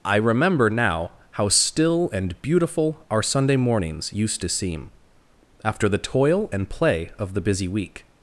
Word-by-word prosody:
I 100 - +1
remember 115 - +3
now 95 -8 0 0.2
how 105 - -1
still 165 - +4
and 95 -1 -5
beautiful 160 +1 0
our 110 0 +2
Sunday 135 +4 +2
mornings 100 -11 -1
used 110 0 -2
to 90 - -3
seem, 85 -5 -4 0.7
after - - 0
the - - +1
toil 165 +11 +1
and 95 -1 -4
play 85 -4 -1
of 100 -4 -7
the 100 - -2
busy 100 -3 -1
week. 100 -1 -7
110 Hz, 160 wpm, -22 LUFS, 95-140 Hz, 0.7 s, still